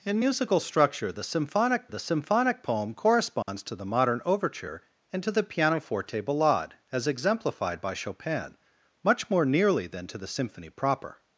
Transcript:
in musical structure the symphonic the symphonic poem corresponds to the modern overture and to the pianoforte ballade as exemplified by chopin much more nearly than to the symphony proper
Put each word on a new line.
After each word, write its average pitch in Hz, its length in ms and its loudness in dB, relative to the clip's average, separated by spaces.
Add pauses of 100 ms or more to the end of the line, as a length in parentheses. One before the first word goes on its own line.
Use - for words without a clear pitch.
in 208 160 0
musical 247 420 2
structure 135 520 2
the 101 120 -8
symphonic 226 640 0
the 107 120 -10
symphonic 220 640 0
poem 110 300 -2
corresponds 208 680 0
to - 140 -8
the 95 100 -10
modern 120 400 2
overture 98 560 -2 (300)
and 185 100 -4
to 220 80 -4
the 208 140 0
pianoforte 147 800 0
ballade 143 520 2 (160)
as 127 160 -2
exemplified 131 760 -2
by 95 140 -4
chopin 104 640 -6 (480)
much 220 260 0
more 175 160 4
nearly 147 400 2
than 87 220 -10
to - 100 -12
the 95 80 -8
symphony 87 440 -6
proper - 500 -4 (180)